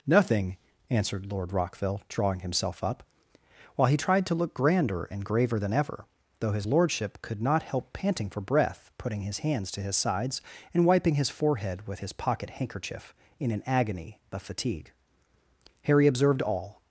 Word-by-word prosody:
"Nothing!" 115 - +5 0.3
answered 100 -4 -1
Lord 95 -2 -5
Rockville, 95 +2 -2
drawing 95 -2 0
himself 90 -2 -2
up, - - -3 0.7
while 130 -2 +5
he 150 - +5
tried 185 +5 +3
to 170 - 0
look 170 -1 -1
grander 135 - +2
and 100 +1 -8
graver 115 +2 +2
than 100 0 -2
ever, 145 +3 -1 0.3
though 110 -2 -1
his 105 0 -2
Lordship 140 - +2
could 115 -1 -7
not 155 +6 +3
help 130 -2 -5
panting 185 - -2
for 105 - -6
breath 95 - +1
putting 105 -5 -5
his 100 +1 -4
hands 135 -11 -1
to 100 - -5
his 100 -1 0
sides 130 +2 0 0.3
and 175 0 +5
wiping 175 -3 +5
his 140 -3 +2
forehead 105 -10 -1
with 100 +1 -8
his 100 -1 -7
pocket - - -3
handkerchief - - -7 0.3
in 120 - -1
an 105 -3 -3
agony 115 -10 -1
of - - -7
fatigue. - - -5 0.9
Harry 145 0 +6
observed 140 0 +5
all 95 +1 -4
110 Hz, 170 wpm, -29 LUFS, 100-145 Hz, 0.9 s, Harry